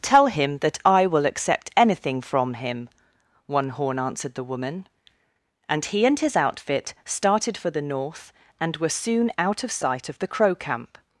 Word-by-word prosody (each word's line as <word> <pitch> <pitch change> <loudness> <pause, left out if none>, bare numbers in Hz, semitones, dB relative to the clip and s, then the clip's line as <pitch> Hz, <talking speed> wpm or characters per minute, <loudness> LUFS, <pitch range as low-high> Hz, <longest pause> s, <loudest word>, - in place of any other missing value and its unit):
"'Tell 280 +1 +8
him 145 - 0
that 150 +2 -1
I 190 -1 +7
will 155 -6 +2
accept - - 0
anything 165 - +4
from 125 -1 -1
him,' 120 -1 -7 0.6
One 140 -1 0
Horn 135 -1 -3
answered 130 +1 -5
the 130 - -6
woman. 130 +9 -7 0.8
And 150 0 0
he 205 +3 +2
and 280 +3 +4
his 310 -3 0
outfit - - 0
started 215 +2 +1
for 175 - -3
the 155 -2 -4
north 140 +1 -7 0.3
and 165 -1 -2
were 165 0 -1
soon 230 +7 +1
out 195 +8 0
of 250 - -5
sight 130 0 -2
of - - -11
the 190 - -3
Crow 200 -2 +3
camp. - - -7
155 Hz, 175 wpm, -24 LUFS, 135-205 Hz, 0.8 s, Tell